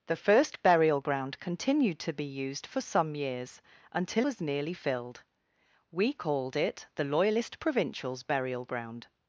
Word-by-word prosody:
The 165 - +1
first 210 - +4
burial 160 -6 +7
ground 135 -1 -3
continued 210 - +1
to 165 - -4
be 150 - -5
used 135 0 -6
for 265 - -3
some 160 - +1
years 130 -3 -6 0.3
until 185 +8 0
was 270 -5 -1
nearly 145 +1 -2
filled. 125 -7 -5 0.7
We 200 +10 +1
called 145 - -3
it 150 - -1
"The 155 - -1
Loyalist 210 +11 +1
Provincials 130 - -1
Burial 130 -3 -2
Ground." 120 -1 -8
150 Hz, 150 wpm, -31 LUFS, 135-180 Hz, 0.7 s, burial